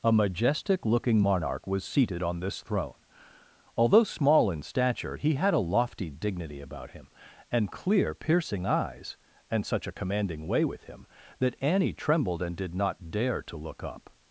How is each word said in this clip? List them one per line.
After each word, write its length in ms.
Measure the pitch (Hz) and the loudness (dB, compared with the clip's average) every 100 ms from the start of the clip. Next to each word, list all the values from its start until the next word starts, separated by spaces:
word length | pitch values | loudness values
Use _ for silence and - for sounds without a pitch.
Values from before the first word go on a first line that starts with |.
A 80 | 113 | 4
majestic 720 | 110 101 87 120 151 - 190 | 4 4 2 0 0 0 0
looking 360 | 110 117 - 110 | 2 2 4 4
monarch 480 | 101 95 76 67 - | 4 2 0 -4 -2
was 160 | 98 | -4
seated 400 | - - 120 87 | 0 2 2 0
on 160 | 87 87 | -2 -2
this 220 | 92 - | -4 -6
throne. 340 | - 104 71 - _ - - - _ _ _ - | -4 -2 -2 -10 _ -20 -20 -20 _ _ _ 0
Although 280 | 117 202 | 6 6
small 460 | 220 - 139 156 110 | 4 0 4 4 4
in 120 | 80 | -2
stature, 540 | - - 127 120 69 69 | -4 0 0 -2 -6 -2
he 180 | 147 | 0
had 180 | 139 190 | 2 2
a 60 | 156 | 2
lofty 500 | 85 101 123 - 87 | 2 0 0 -4 -8
dignity 520 | 73 104 90 80 71 | -4 -4 -4 -6 -8
about 300 | 71 73 64 | -10 -10 -12
him, 180 | 78 69 _ - - - | -14 -20 _ -20 -20 -2
and 200 | 120 104 | 0 0
clear, 440 | - 185 208 85 | -2 0 2 2
piercing 500 | 76 - 175 - 92 | -2 0 0 0 -4
eyes, 520 | 92 156 85 - - - _ _ _ | 0 0 -2 -8 -16 -18 _ _ _
and 140 | 110 | -2
such 220 | - 107 - | 0 -4 -4
a 60 | |
commanding 540 | - 92 104 101 78 78 | -6 -2 0 0 -4 -2
way 180 | 120 | 0
with 220 | 160 - | 0 -4
him, 220 | - 92 - - - - | -12 -18 -18 -20 -20 -2
that 180 | 127 - | -2 0
Annie 320 | 139 190 143 | 0 2 0
trembled 500 | 80 - 143 104 87 | 0 0 2 2 -2
and 140 | 87 87 | -2 -4
did 180 | 92 | -4
not 360 | 87 98 - 82 | 0 0 -2 -6
dare 300 | 101 127 85 | -2 -2 -2
to 140 | - 78 | -6 -10
look 260 | 78 - | -10 -8
up. 280 | 73 58 - _ _ | -8 -10 -16 _ _